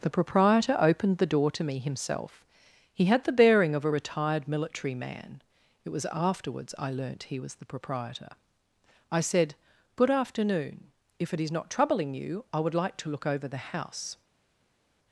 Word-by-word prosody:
The 165 - -1
proprietor 200 - +4
opened 170 +4 +4
the 190 - +4
door 150 -1 +2
to 175 - -4
me 140 -4 -4
himself. 135 -2 -6 0.5
He 185 - +2
had 245 +7 +4
the 325 - 0
bearing 220 -10 +7
of 145 +1 -3
a 155 - +2
retired 150 0 -2
military 150 -3 -4
man. 70 - -11 0.4
It - - -9
was - - -4
afterwards 185 +3 -3
I 140 -2 -4
learnt 130 0 -7
he 135 -3 -7
was - - -11
the - - -18
proprietor. 130 -2 -8 0.8
"I 165 0 +2
said, 165 -3 +2 0.4
'Good 250 +2 +5
afternoon; 200 - -1 0.3
if 175 +1 -4
it 165 - -3
is 160 -1 -2
not 165 -1 -5
troubling 260 - +1
you, 190 - -7
I 155 - -1
would 165 +1 -1
like 170 +3 -1
to 155 - -6
look 145 +1 -7
over 140 -1 -2
the 130 -4 -10
house. - - -7
160 Hz, 175 wpm, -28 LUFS, 145-190 Hz, 0.8 s, bearing